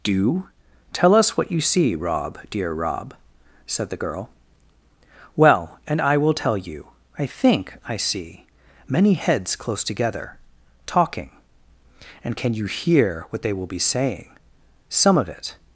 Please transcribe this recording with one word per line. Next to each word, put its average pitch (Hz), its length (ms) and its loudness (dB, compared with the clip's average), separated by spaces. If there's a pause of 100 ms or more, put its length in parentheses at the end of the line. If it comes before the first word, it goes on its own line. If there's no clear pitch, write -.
"Do 104 460 0 (440)
tell 180 200 6
us 214 240 4
what - 140 -2
you 165 100 0
see, 147 340 2
Rob, 78 440 -4 (100)
dear 90 240 -4
Rob," 80 400 -4 (520)
said - 240 -6
the 92 80 -6
girl. 87 320 -6 (1040)
"Well, 113 520 4
and 156 140 -2
I 143 160 2
will 151 160 2
tell 123 240 -2
you. 80 300 -10 (300)
I 147 80 -2
think 143 500 0 (120)
I 117 100 -4
see - 500 -8 (400)
many 190 260 4
heads 131 420 0
close - 280 -6
together, 110 540 -4 (480)
talking." 156 440 0 (960)
"And 117 120 -4
can 120 180 -2
you 107 120 -4
hear 98 640 2
what - 120 -6
they 107 120 -2
will 92 140 -4
be 90 120 -8
saying?" 127 520 -2 (580)
"Some 196 280 4
of 95 120 0
it." - 280 -14 (180)